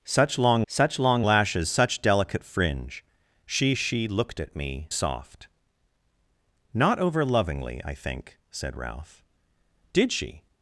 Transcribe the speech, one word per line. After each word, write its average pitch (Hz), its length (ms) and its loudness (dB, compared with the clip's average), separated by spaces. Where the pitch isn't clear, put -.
Such - 340 0
long 120 280 4
such - 320 0
long 127 240 2
lashes, 104 480 2
such - 320 0
delicate 101 420 2
fringe! 71 600 -4
She 135 280 0
she 117 340 -2
looked 104 320 -2
at 76 140 -10
me 71 360 -8
soft.' - 600 -6
'Not 147 260 2
over 160 260 0
lovingly, 73 580 -2
I 69 100 -8
think,' - 440 -10
said 64 240 -8
Ralph. 62 480 -12
'Did 233 200 2
she? - 320 -8